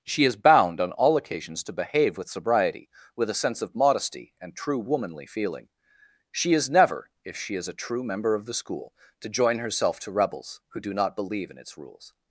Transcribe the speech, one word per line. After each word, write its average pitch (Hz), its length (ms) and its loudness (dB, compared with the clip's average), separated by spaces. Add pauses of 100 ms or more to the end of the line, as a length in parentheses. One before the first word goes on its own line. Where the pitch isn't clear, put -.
She - 220 2
is 123 100 2
bound 104 460 6
on 90 120 2
all 143 220 4
occasions 82 480 -4
to 104 100 -10
behave 95 440 0
with 92 120 -8
sobriety, 98 600 0 (260)
with 113 140 0
a 107 60 -4
sense 117 260 -2
of 98 140 -6
modesty 113 680 0
and 87 140 -14
true 143 240 -4
womanly 101 480 -6
feeling; 85 420 -6 (600)
she - 220 0
is 135 180 0
never, 151 400 4 (120)
if 87 140 -12
she - 180 -6
is 87 120 -4
a 90 60 -8
true 120 300 -6
member 107 300 0
of 107 140 -2
the 120 80 -10
school, 67 380 -8 (260)
to 123 100 -10
join 117 300 2
herself 110 400 -2
to - 120 -12
rebels 92 580 -2
who - 100 -10
do 101 140 -6
not 95 220 -2
believe 98 360 -6
in 65 80 -20
its - 180 -18
rules. 60 360 -18 (160)